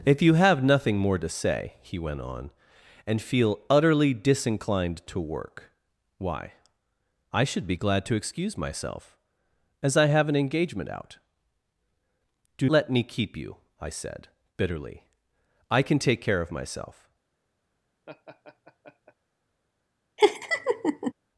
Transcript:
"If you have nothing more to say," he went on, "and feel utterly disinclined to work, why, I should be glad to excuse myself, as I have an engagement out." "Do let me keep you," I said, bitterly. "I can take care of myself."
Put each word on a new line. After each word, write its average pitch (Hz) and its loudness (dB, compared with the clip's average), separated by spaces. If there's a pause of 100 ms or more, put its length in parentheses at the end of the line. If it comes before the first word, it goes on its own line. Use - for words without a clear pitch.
"If 139 4
you 165 8
have 170 6
nothing 131 4
more 98 2
to - -4
say," 67 -4
he - -8
went 76 -6
on, 64 -10 (540)
"and 110 -2
feel 113 0 (100)
utterly 147 4
disinclined 104 0
to 98 -6
work, 76 -10 (460)
why, 82 -6 (800)
I 113 2
should 139 -4
be 90 0
glad 98 0
to 110 0
excuse 180 -6
myself, - -8 (680)
as 139 2
I 151 6
have 151 2
an 147 2
engagement 139 -2
out." 50 -14 (1400)
"Do 131 2
let 151 4
me 123 2
keep - -4
you," 60 -12 (220)
I 78 -8
said, - -12 (260)
bitterly. 82 -6 (640)
"I 123 2
can 143 0
take 120 0
care 95 0
of 82 -6
myself." - -12 (4000)